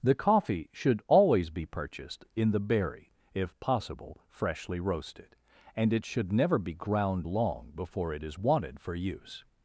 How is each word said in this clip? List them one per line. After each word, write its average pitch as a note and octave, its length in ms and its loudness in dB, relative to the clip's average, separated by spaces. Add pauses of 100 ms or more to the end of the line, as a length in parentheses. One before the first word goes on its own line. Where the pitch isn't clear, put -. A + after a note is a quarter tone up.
The C3+ 120 6
coffee C3+ 580 2
should A#2+ 320 2
always C3 460 6
be E2 160 -6
purchased - 580 -10 (100)
in A2 140 4
the G#2 100 2
berry, G2+ 520 0 (240)
if F#2+ 240 -2
possible, - 680 -4
freshly F2+ 520 -4
roasted; F2+ 560 -6 (400)
and A2+ 180 2
it A2+ 120 0
should G2+ 280 -2
never D3+ 240 2
be F2 160 -4
ground F#2+ 540 -2
long E2 500 -4
before E2+ 400 -4
it D2+ 80 -8
is D#2 160 -8
wanted G#2 420 -2
for - 160 -8
use. - 520 -6 (180)